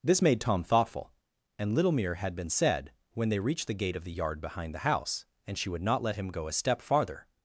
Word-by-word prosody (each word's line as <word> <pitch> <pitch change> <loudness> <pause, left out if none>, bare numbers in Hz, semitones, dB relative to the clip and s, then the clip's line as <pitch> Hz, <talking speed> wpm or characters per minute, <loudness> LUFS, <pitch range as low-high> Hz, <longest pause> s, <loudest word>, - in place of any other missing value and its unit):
This 180 +3 +5
made 150 - +6
Tom 105 -7 +1
thoughtful; 115 +6 +2 0.5
and 105 +1 -1
little 180 +2 +5
mere 100 - +1
had 95 0 -4
been 85 -2 -6
said, - - +2 0.2
when 115 -1 0
they 105 -2 +1
reached 155 - -1
the 110 - -2
gate 95 -3 -2
of 90 - -6
the 90 - -9
yard 80 -3 -4
behind 80 -2 -7
the - - -8
house, - - 0 0.2
and 100 -1 -6
she 95 - -1
would 85 -1 -5
not 110 +4 +2
let 110 -3 -1
him 100 -2 -5
go 80 -3 -6
a - - -7
step - - +1
farther. - - 0
100 Hz, 250 wpm, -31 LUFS, 85-115 Hz, 0.5 s, made